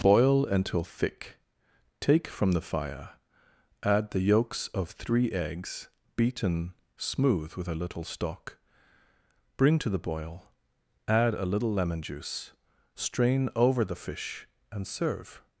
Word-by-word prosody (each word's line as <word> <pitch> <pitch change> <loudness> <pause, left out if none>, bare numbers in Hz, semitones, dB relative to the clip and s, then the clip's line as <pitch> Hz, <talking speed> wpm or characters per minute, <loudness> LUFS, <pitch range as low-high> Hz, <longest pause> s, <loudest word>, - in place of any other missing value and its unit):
Boil 135 +8 +7
until 95 -3 +1
thick, - - -5 0.6
take 155 +4 +4
from 95 -3 +1
the 85 - +2
fire, - - -5 0.7
add 105 +1 +3
the 95 - 0
yolks 105 +4 +3
of 95 -5 -3
three 120 0 +1
eggs 85 -1 -5 0.3
beaten 95 -8 0 0.2
smooth 95 - +1
with 90 -1 -6
a 85 - -2
little 85 0 -5
stock, - - -6 1.0
bring 145 +4 +6
to 125 -8 -2
the 95 - 0
boil, 80 +2 -7 0.6
add 115 +1 +4
a 95 - -3
little 105 +5 0
lemon 85 -5 -1
juice, - - -7 0.4
strain 130 +2 +2
over 120 0 +4
the 90 - -5
fish, - - -7 0.2
and 95 -2 -6
serve. - - -4
100 Hz, 130 wpm, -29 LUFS, 90-120 Hz, 1.0 s, Boil